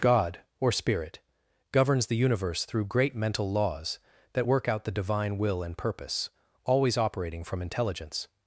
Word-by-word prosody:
God, 115 -9 +4 0.2
or - - +4
Spirit, - - -1 0.5
governs 135 -3 +5
the 115 - 0
universe 100 -9 +2
through 110 -2 -1
great 125 +6 +2
mental 110 -2 -1
laws 95 -6 -1 0.3
that 125 -2 +1
work 130 +1 +3
out 110 -1 0
the 110 - -3
divine 105 0 -1
will 100 -3 0
and 85 -1 -7
purpose, - - -3 0.4
always 130 -2 +4
operating 90 -7 -1
from 90 0 -5
Intelligence. 85 -5 -3
105 Hz, 155 wpm, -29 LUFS, 90-120 Hz, 0.5 s, governs